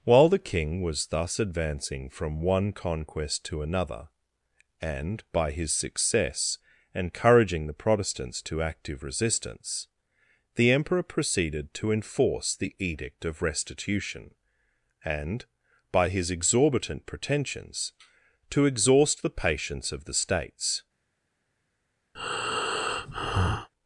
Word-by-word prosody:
While 125 +7 +10
the 195 - +4
king 85 - -3
was 80 -4 -1
thus 85 +3 -2
advancing 75 - -3
from 75 +3 -6
one 95 +3 +2
conquest 80 -4 -4
to 75 - -5
another, 90 +4 -4 0.7
and, 80 +8 -5
by 80 -3 +1
his 80 0 -3
success, - - +2 0.4
encouraging 95 -2 +5
the 75 0 -11
Protestants 100 - 0
to 80 0 -3
active 80 0 -7
resistance, 115 -1 -2 0.7
the 120 +1 +7
Emperor 155 +7 +3
proceeded 80 - -1
to 110 - -2
enforce 110 -1 +1
the - - -5
Edict 85 -4 -5
of 80 -2 -6
Restitution, 100 -1 -3 0.7
and, 80 +8 -4 0.5
by 90 -1 +5
his 90 -1 -1
exorbitant 115 - +3
pretensions, 140 -1 -3 0.6
to 145 - +5
exhaust 135 +3 +6
the - - 0
patience - - -2
of - - -10
the - - -12
states. 395 0 0
90 Hz, 105 wpm, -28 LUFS, 80-115 Hz, 0.7 s, While